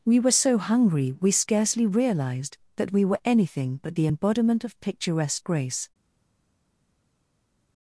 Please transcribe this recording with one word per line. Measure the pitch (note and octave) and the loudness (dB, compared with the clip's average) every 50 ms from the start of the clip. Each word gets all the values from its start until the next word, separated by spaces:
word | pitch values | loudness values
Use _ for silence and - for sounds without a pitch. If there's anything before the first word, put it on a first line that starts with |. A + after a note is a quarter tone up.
| _ | _
We | A3+ A#3 B3 | 4 2 4
were | A#3 B3+ | 4 4
so | A#3+ - - C4+ B3 | 2 2 2 2 2
hungry | G#3+ F3 F#3 A3 B3 B3 G3+ D#3+ C#3+ C3+ B2+ C3+ D3 | 0 0 0 2 2 4 2 2 2 0 -2 -4 0
we | F3+ G3 | 0 0
scarcely | G3 - - - A3 G#3 A3 G#3 - A#3 A#3 | 0 0 0 0 0 0 0 0 0 0 -2
realized | G#3 F#3 A#3 C4 B3+ G3+ D3+ C3+ B2+ B2+ B2+ C#3 - - _ _ _ _ | 0 0 0 0 0 0 -2 -2 -4 -4 -6 -8 -10 -12 _ _ _ _
that | - G#3 - | -6 -4 0
we | F#3+ G3+ G3+ | 0 0 2
were | F3+ G3 - _ | 2 0 0 _
anything | A#3+ B3 A3+ F#3+ - - C#3+ C3 B2+ C3 C3+ - | 2 4 4 2 2 -2 -4 -4 -4 -6 -6 -8
but | D#3 E3+ | -6 -2
the | E3+ D#3+ | 0 0
embodiment | D3+ D#3 D3+ - G3+ G#3+ A#3+ A3+ A3+ A#3 A3+ | 0 0 0 0 -2 0 2 2 0 0 -2
of | - A3 - _ | -4 -8 -14 _
picturesque | - G3+ - _ - F#3 E3 D#3+ D#3 C#3+ - - | -10 -10 -8 _ -6 -4 -2 -2 -2 -4 -4 -8
grace. | _ - F3 D3+ C3 B2+ - - - - _ _ _ _ _ _ _ _ _ _ _ _ _ _ _ _ _ _ _ _ _ _ _ _ _ _ _ _ _ _ _ _ _ _ _ _ _ _ _ _ | _ -4 -2 -2 -2 -4 -6 -10 -10 -12 _ _ _ _ _ _ _ _ _ _ _ _ _ _ _ _ _ _ _ _ _ _ _ _ _ _ _ _ _ _ _ _ _ _ _ _ _ _ _ _